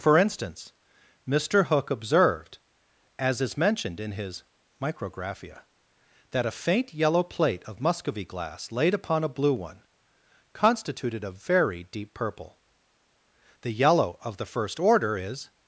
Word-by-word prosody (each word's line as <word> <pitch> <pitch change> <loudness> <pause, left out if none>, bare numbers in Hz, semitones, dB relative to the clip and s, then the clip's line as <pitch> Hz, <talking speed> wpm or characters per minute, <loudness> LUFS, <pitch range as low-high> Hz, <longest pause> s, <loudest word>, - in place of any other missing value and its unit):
For 155 0 +7
instance, 185 - 0 0.5
Mister 150 +8 +4
Hook 145 -5 +1
observed, 110 -5 +3 0.6
as 130 -1 +1
is 130 -2 -2
mentioned 175 - 0
in 105 -1 -6
his 95 -4 -7 0.4
Micrographia, - - -7 0.7
that 125 -2 0
a 110 - -5
faint 225 +10 +1
yellow 155 +2 +3
Plate 160 - -1
of 110 0 -13
Muscovy 155 - -1
Glass - - -9
laid 160 - +3
upon 160 -5 -1
a 155 - 0
blue 140 +1 +2
one, 90 -10 -9 0.7
constituted 200 - +1
a 100 - -5
very 95 - +1
deep 105 +3 -11
purple. - - -7 1.0
The 120 - -5
yellow 135 - +4
of 115 -4 -8
the - - -5
first 110 +2 -4
Order 195 - +4
is 110 +9 -8
135 Hz, 140 wpm, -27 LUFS, 105-170 Hz, 1.0 s, For